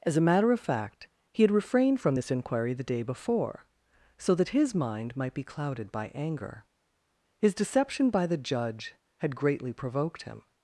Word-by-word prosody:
As 165 -2 +1
a - - +6
matter 185 +8 +6
of 245 - +3
fact, - - -4 0.2
he 225 - +3
had 215 - +8
refrained 255 +5 +4
from 145 -4 +3
this 130 +1 -2
inquiry 125 -1 -1
the 135 +1 -7
day 120 -2 -2
before, 225 - -3 0.5
so 190 - +3
that 185 0 +2
his 285 -1 +3
mind 120 -6 -3
might 130 -1 -4
be 140 - -6
clouded 135 -9 -7
by 110 0 -5
anger. 150 +1 -7 0.7
His 210 -3 +4
deception 265 +6 +2
by 195 -6 +2
the 170 -1 0
judge 120 -4 -4 0.2
had 150 -5 -3
greatly 140 -4 -1
provoked 140 +7 -4
him. - - -15
145 Hz, 180 wpm, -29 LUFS, 125-205 Hz, 0.7 s, had